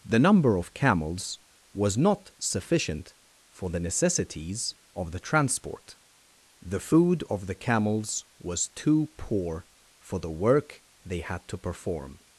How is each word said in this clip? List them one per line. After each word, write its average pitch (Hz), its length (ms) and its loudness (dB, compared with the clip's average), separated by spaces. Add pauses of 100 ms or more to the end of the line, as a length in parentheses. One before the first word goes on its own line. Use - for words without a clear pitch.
The 113 140 2
number 147 380 6
of 87 160 -4
camels 90 640 0 (340)
was 101 240 2
not 185 420 2
sufficient - 720 -4 (360)
for - 200 -8
the 87 100 -2
necessities 92 960 -2 (200)
of 87 160 -6
the 78 80 -8
transport. - 760 -2 (680)
The 90 180 -4
food 175 500 4
of 95 160 -4
the 92 80 -6
camels 107 720 0 (140)
was 87 300 -4
too 151 480 0
poor 87 480 -4 (340)
for - 200 -6
the 82 100 -8
work 110 520 0 (220)
they 90 160 -6
had - 280 -8
to 92 100 -10
perform. 80 640 -8 (180)